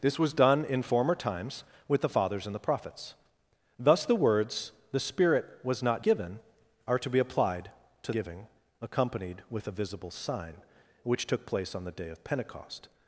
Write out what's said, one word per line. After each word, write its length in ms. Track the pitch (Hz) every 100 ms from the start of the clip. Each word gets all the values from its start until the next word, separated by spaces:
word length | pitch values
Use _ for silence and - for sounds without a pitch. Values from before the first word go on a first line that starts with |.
This 180 | 135 -
was 140 | 156
done 320 | 147 131 143
in 180 | 151 131
former 320 | 120 120 135
times 480 | 175 123 90 104 - - - -
with 140 | 143
the 80 | 147
Fathers 360 | 117 95 101
and 80 | 98
the 60 | 104
Prophets." 560 | - 143 - - - - _ _ _ _ _ -
Thus 260 | 123 175
the 100 | -
words, 560 | 233 135 107 110 - - _ _
"the 80 | 135
Spirit 460 | - - 175 139 - -
was 180 | 127 123
not 240 | 123 117
given," 380 | 214 185 87 101 _ _ _ _ -
are 120 | 123
to 100 | 131
be 100 | 127
applied 520 | 127 - 104 90 90 - _ _
to 100 | -
giving 360 | 113 90 87 110 _ _ _
accompanied 600 | 123 - 123 113 92 90 -
with 180 | 110 104
a 40 |
visible 400 | 95 101 98 87
sign 500 | - - 120 82 82 - _ _ _
which 240 | 123 123 -
took 180 | 120
place 300 | - 104 92
on 100 | 95
the 60 | 90
day 180 | 85 82
of 140 | 82
Pentecost. 680 | - 139 - - - - - _